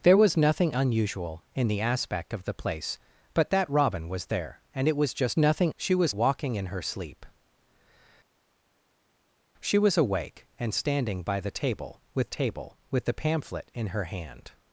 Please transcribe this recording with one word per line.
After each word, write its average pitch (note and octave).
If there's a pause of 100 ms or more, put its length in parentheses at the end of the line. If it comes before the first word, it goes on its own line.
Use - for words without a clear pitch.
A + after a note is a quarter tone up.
There F#3
was G#3
nothing D#3
unusual G#2+ (100)
in B2+
the G#2
aspect A#2
of F#2+
the G2+
place E2 (360)
but -
that F#3+
Robin A2+
was F2+
there F2 (120)
and C3+
it D3+
was D3
just B2+
nothing. D#3
She -
was F3
walking B2
in G2
her F2+
sleep. - (2250)
She -
was G3+
awake G2 (100)
and A2+
standing A2
by G2
the G2
table - (120)
with B2+
table - (120)
with C3
the B2
pamphlet -
in A#2
her F#2
hand. E2 (220)